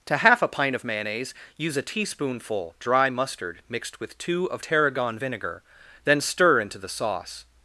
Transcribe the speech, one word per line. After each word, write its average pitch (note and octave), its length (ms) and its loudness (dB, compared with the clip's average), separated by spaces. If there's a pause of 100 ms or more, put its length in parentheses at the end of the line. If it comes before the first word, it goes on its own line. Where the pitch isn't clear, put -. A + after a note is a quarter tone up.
To D3 120 0
half F#3 240 6
a D#3+ 60 2
pint C#3 280 0
of A#2 80 -4
mayonnaise G#2+ 500 -4 (240)
use D3+ 200 -2
a C#3 40 0
teaspoonful B2 960 -6
dry C3 300 4
mustard B2 600 -4
mixed - 300 -8
with - 180 -10
two F3 340 -2
of A#2+ 120 -8
tarragon C3 580 0
vinegar, G#2 460 -8 (420)
then D3 160 6
stir D#3 400 4
into G#2 180 -6
the F#2+ 100 -10
sauce. G2 580 -6 (180)